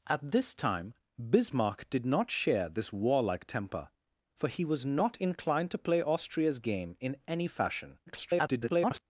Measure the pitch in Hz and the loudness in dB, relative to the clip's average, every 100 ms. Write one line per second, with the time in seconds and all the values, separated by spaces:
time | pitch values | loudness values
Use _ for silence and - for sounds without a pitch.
0 | - 147 143 226 254 - 131 90 92 - | -2 -4 2 0 0 -2 -2 -2 -6 -14
1 | _ - 117 202 240 131 107 104 - 131 | _ -12 4 4 4 2 0 -2 -4 -2
2 | 120 151 - - - 110 87 80 107 101 | 2 0 0 0 2 2 0 -4 -4 0
3 | 113 135 107 90 - 123 101 87 73 _ | 2 2 2 -2 -4 -6 -4 -8 -8 _
4 | _ _ _ _ 143 - 165 151 131 139 | _ _ _ _ -4 -2 -2 0 0 0
5 | 226 - 185 170 - 147 175 - - 170 | 0 0 -2 -2 0 0 0 -4 2 2
6 | 151 160 - - 156 131 113 98 87 90 | 2 0 0 2 2 2 -2 -2 -4 -6
7 | 131 139 - 170 170 - 92 - - - | -6 -6 -4 -2 -2 0 0 0 -10 -18
8 | - - - 175 151 123 117 170 170 135 | -16 -12 -2 2 2 2 2 2 2 0